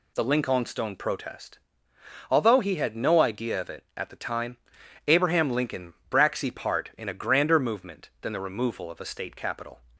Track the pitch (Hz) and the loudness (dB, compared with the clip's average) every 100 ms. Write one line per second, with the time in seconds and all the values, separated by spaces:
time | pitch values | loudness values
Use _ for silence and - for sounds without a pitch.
0 | _ - 117 151 143 127 117 - 110 98 | _ -4 0 0 2 0 0 -4 -6 -4
1 | 113 98 - - - - _ _ _ _ | -4 -4 -6 -14 -20 -20 _ _ _ _
2 | - - - 139 190 262 196 160 131 110 | -20 -20 0 4 6 4 4 -2 -2 0
3 | 135 170 131 107 113 101 90 76 _ - | 4 6 4 2 -4 -4 -4 -10 _ -10
4 | 95 95 - 117 120 123 _ - - - | -10 -8 -6 -4 -4 -10 _ -20 -20 -8
5 | - 165 170 170 151 123 123 92 87 _ | 2 4 4 2 2 0 -2 -6 -10 _
6 | _ 127 151 - 170 - 110 87 - - | _ 2 2 2 -6 -2 -2 -2 -4 -10
7 | 107 95 107 131 156 165 123 104 90 78 | -10 -6 0 2 4 2 2 -4 -8 -16
8 | - _ 117 104 95 98 123 107 85 82 | -20 _ -6 -4 -6 -2 -2 -2 -10 -10
9 | 92 - 92 - 101 87 - - _ | -10 -8 -10 -6 -6 -6 -12 -16 _